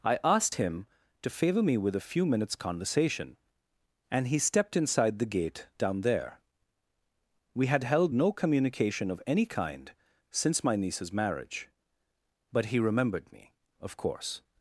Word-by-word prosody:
I - - +3
asked - - +4
him 90 +3 -3 0.4
to 130 - -2
favor 180 - +2
me 150 - +3
with 100 -1 -1
a 95 - -4
few 175 +2 +1
minutes' 110 - +1
conversation, 90 - -1 0.7
and 125 0 0
he 150 +2 +2
stepped 205 +6 +3
inside 110 -9 +2
the 120 - +1
gate 90 -7 -4
down 95 0 -1
there. 120 +3 -1 1.1
We 130 +2 +2
had 140 0 +2
held 150 +3 +3
no 180 +12 +4
communication 130 - 0
of 90 - -7
any 225 +3 +3
kind 65 - -6 0.4
since 155 0 +1
my 110 - +3
niece's 95 -1 -4
marriage, 105 -1 -4 0.8
but 115 -1 +1
he 125 +1 0
remembered 115 0 0
me, - - -24 0.3
of - - -11
course. - - -5
120 Hz, 150 wpm, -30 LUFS, 100-150 Hz, 1.1 s, asked